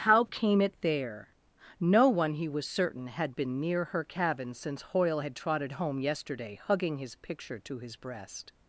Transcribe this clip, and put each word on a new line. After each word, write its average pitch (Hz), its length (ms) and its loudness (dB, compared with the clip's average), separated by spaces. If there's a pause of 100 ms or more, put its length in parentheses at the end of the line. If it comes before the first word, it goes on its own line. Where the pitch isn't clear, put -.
How 220 220 8
came 208 380 4
it 196 200 0
there? 127 480 -2 (500)
No 208 300 8
one, 165 240 4
he 160 160 -4
was 147 180 -4
certain, 147 380 -2
had 131 300 -4
been 131 240 -2
near 170 260 0
her 165 180 -4
cabin 143 520 -4
since 139 260 -8
Hoyle 170 400 0
had 143 180 -6
trotted 147 360 -2
home 135 280 -2
yesterday, 131 540 -4
hugging 175 440 -2
his 131 180 -10
picture - 420 -10
to 123 220 -10
his 117 160 -12
breast. - 580 -14 (180)